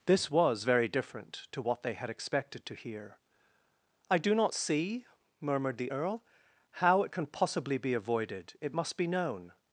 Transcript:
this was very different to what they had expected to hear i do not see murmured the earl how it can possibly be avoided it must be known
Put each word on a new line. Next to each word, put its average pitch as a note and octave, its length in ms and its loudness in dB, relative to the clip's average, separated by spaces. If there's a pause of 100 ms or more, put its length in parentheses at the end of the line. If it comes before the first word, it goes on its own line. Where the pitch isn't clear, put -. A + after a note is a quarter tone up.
this F#3+ 240 4
was C#3+ 320 4
very A#2+ 260 4
different A2 640 -6
to C#3+ 100 -6
what A#2+ 220 -2
they A#2 120 -4
had A#2+ 140 -8
expected - 580 -4
to - 80 -10
hear G#2+ 420 -12 (920)
i F#3 80 4
do G3+ 160 2
not A3 220 2
see F#3 540 -2 (340)
murmured C3+ 380 0
the B2+ 120 -4
earl E3 360 -4 (540)
how F#3 260 6
it - 80 -6
can D#3 160 -4
possibly C#3 500 0
be B2+ 160 0
avoided G#2+ 640 -2
it C#3 140 -6
must E3 220 -4
be F3 100 0
known C3+ 480 -2 (180)